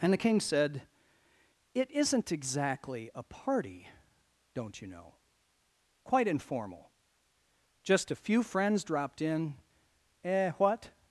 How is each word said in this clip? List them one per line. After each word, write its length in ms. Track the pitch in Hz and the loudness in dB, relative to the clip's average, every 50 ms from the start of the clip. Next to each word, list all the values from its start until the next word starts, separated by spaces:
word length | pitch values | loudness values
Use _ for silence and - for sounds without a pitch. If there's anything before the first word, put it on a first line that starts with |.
And 100 | 160 180 | 4 4
the 60 | 196 | 2
King 220 | - - 233 220 202 | 4 4 2 2 2
said, 480 | - - 156 143 147 147 147 131 - _ _ _ _ _ _ _ _ _ _ _ _ _ _ _ _ _ _ | 2 2 2 2 2 0 -2 -8 -12 _ _ _ _ _ _ _ _ _ _ _ _ _ _ _ _ _ _
'It 140 | 254 262 - | -2 -2 0
isn't 400 | - 285 294 - 277 240 - - | 0 0 2 2 2 0 0 -2
exactly 800 | 175 147 135 131 127 143 139 139 135 - - - 131 117 113 113 _ | -6 -4 -4 -4 -2 0 0 0 -2 -4 -6 -10 -8 -8 -10 -10 _
a 80 | 131 | -14
party, 680 | 120 _ - - - 262 277 247 147 98 90 90 - - - - _ _ _ _ _ _ _ _ _ _ _ | -14 _ -18 -8 -2 0 0 0 -2 -4 -12 -16 -20 -20 -20 -20 _ _ _ _ _ _ _ _ _ _ _
don't 260 | 131 113 104 95 - | -10 -10 -10 -12 -14
you 60 | 110 | -14
know. 300 | 98 90 85 87 80 _ _ _ _ _ _ _ _ _ _ _ _ _ _ _ _ _ _ _ | -14 -16 -16 -20 -20 _ _ _ _ _ _ _ _ _ _ _ _ _ _ _ _ _ _ _
Quite 240 | - 247 262 247 | 0 0 2 2
informal. 640 | 208 160 131 - - 143 120 107 98 87 80 - - _ _ _ _ _ _ _ _ _ _ _ _ _ _ _ _ _ _ _ | 2 0 -2 -2 -4 -6 -6 -6 -8 -12 -16 -20 -20 _ _ _ _ _ _ _ _ _ _ _ _ _ _ _ _ _ _ _
Just 260 | - 190 185 - - | 4 4 4 4 -2
a 60 | 156 | -8
few 260 | - - - 208 240 | -6 0 2 2 2
friends 420 | 233 - - 190 196 208 214 202 - | 2 2 0 0 2 2 2 0 0
dropped 380 | - 160 143 143 135 _ - | 0 -2 -2 -2 -4 _ -4
in, 380 | 156 160 160 156 160 151 139 - - _ _ _ _ _ _ _ _ _ _ _ - | -2 0 0 0 -2 -4 -6 -10 -18 _ _ _ _ _ _ _ _ _ _ _ -4
eh, 280 | 175 190 190 190 180 | 0 2 2 2 0
what?' 400 | 147 - 196 196 220 - - - _ _ _ _ | 2 4 4 4 4 0 -6 -20 _ _ _ _